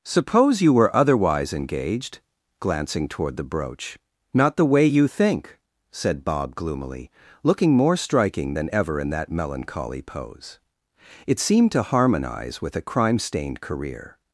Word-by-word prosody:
"Suppose 230 +6 +3
you 155 -4 +6
were 115 -3 +5
otherwise 95 - +3
engaged?" 105 - -6 0.4
Glancing 75 0 -3
toward - - -6
the - - -5
brooch. - - -8 0.4
"Not 145 +3 +3
the 170 - +5
way 145 +1 +5
you 145 -1 +5
think!" 205 +7 -1 0.3
said 70 -1 -3
Bob 70 -2 -4
gloomily, 65 -6 -8 0.3
looking 170 0 +3
more 155 +8 +4
striking 70 - -1
than 75 +2 -4
ever 90 -8 -1
in 70 0 -4
that 80 +1 -5
melancholy 70 -4 -7
pose. - - -14 0.7
It - - 0
seemed 225 +2 +4
to - - +2
harmonize 70 - -1
with - - -8
a - - -3
crime 115 0 0
stained 70 -8 -6
career. 70 -3 -10
100 Hz, 145 wpm, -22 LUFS, -, 0.7 s, you